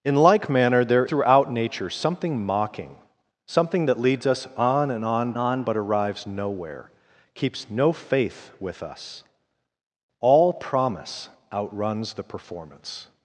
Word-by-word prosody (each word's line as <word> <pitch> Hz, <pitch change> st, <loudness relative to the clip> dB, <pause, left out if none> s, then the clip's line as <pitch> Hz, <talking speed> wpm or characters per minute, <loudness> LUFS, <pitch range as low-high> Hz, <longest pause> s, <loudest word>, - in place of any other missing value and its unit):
In 140 Hz, 0 st, 0 dB
like 175 Hz, +6 st, +6 dB
manner, 125 Hz, -2 st, +4 dB
there 125 Hz, +1 st, +3 dB
throughout 140 Hz, -1 st, +4 dB
nature 115 Hz, -1 st, -4 dB
something 160 Hz, -, -3 dB
mocking, 105 Hz, +2 st, -4 dB, 0.5 s
something 170 Hz, 0 st, 0 dB
that 125 Hz, -4 st, +1 dB
leads 130 Hz, +1 st, +1 dB
us 130 Hz, -1 st, 0 dB
on 135 Hz, +4 st, +2 dB
and 110 Hz, -2 st, -5 dB
on 115 Hz, +1 st, -1 dB
on, 125 Hz, +1 st, -1 dB
but 115 Hz, -2 st, -2 dB
arrives 105 Hz, -1 st, -2 dB
nowhere; 100 Hz, -2 st, -8 dB, 0.4 s
keeps 135 Hz, 0 st, -5 dB
no 135 Hz, +9 st, +2 dB
faith 135 Hz, -, -3 dB
with -, -, -9 dB
us. -, -, -13 dB, 1.0 s
All 150 Hz, +9 st, +6 dB
promise 130 Hz, -6 st, -4 dB, 0.2 s
outruns 105 Hz, +2 st, -5 dB
the -, -, -9 dB
performance. 75 Hz, -4 st, -13 dB
125 Hz, 130 wpm, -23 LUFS, 105-140 Hz, 1.0 s, like